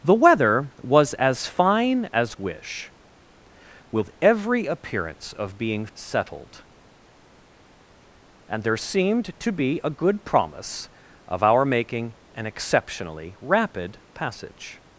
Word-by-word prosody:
The 180 +7 +7
weather 225 - +6
was 145 +3 +5
as 130 -1 +1
fine 225 +7 +3
as 115 0 0
wish, - - -9 1.0
with 110 -1 -2
every 220 +3 +4
appearance 95 - -6
of 100 -2 -8
being 110 -1 -4
settled; - - -6 1.8
and 110 +1 -5
there 110 0 0
seemed 195 0 0
to 235 - -2
be 145 -2 -1
a 145 - 0
good 195 +7 0
promise 80 -7 -1 0.4
of - - -5
our 120 +6 +6
making 115 -2 -2 0.2
an 115 -1 -8
exceptionally 85 -4 -3
rapid 185 - -1
passage. - - -10
130 Hz, 110 wpm, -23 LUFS, -, 1.8 s, The